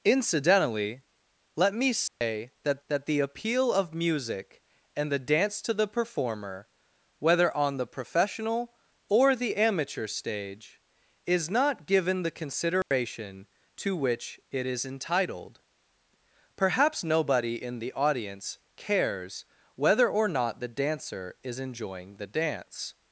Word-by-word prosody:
Incidentally, 150 Hz, -, +4 dB, 0.5 s
let 195 Hz, +5 st, +4 dB
me 255 Hz, +3 st, +2 dB
say 115 Hz, -, -1 dB
that 140 Hz, -1 st, 0 dB
that 145 Hz, -1 st, -1 dB
the 150 Hz, -1 st, +1 dB
appeal 225 Hz, -, +1 dB
of 190 Hz, -4 st, +1 dB
music 155 Hz, -11 st, -2 dB, 0.3 s
and 150 Hz, 0 st, -1 dB
the 140 Hz, -, +2 dB
dance 155 Hz, +11 st, +2 dB
to 225 Hz, -, 0 dB
the 215 Hz, 0 st, +2 dB
performer, 115 Hz, -, -4 dB, 0.5 s
whether 170 Hz, +2 st, +5 dB
on 145 Hz, -2 st, +1 dB
the 125 Hz, -2 st, -2 dB
professional 220 Hz, -, -1 dB, 0.4 s
or 260 Hz, +6 st, +6 dB
the 245 Hz, -3 st, -2 dB
amateur 195 Hz, -, +1 dB
stage, 100 Hz, 0 st, -6 dB, 0.5 s
is 175 Hz, -1 st, +2 dB
not 270 Hz, +5 st, +2 dB
given 185 Hz, -1 st, +3 dB
the 165 Hz, -, -1 dB
consideration 130 Hz, -, -2 dB, 0.3 s
to 195 Hz, -1 st, -1 dB
which 130 Hz, -7 st, -2 dB
it 130 Hz, -1 st, -2 dB
is 125 Hz, 0 st, -2 dB
entitled. 165 Hz, +8 st, -2 dB, 1.0 s
Perhaps 265 Hz, +9 st, +3 dB
nobody 135 Hz, -8 st, +1 dB
in 125 Hz, -1 st, -6 dB
the 120 Hz, +3 st, -6 dB
audience 120 Hz, -9 st, -1 dB, 0.2 s
cares 95 Hz, -1 st, -1 dB, 0.3 s
whether 200 Hz, -, +5 dB
or 215 Hz, +1 st, +2 dB
not 125 Hz, -, -1 dB
the 125 Hz, -, -4 dB
dancer 140 Hz, -8 st, -4 dB
is 125 Hz, -1 st, -6 dB
enjoying 100 Hz, -7 st, -8 dB
the 100 Hz, 0 st, -9 dB
dance. 135 Hz, -, -3 dB
145 Hz, 125 wpm, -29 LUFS, 120-195 Hz, 1.0 s, or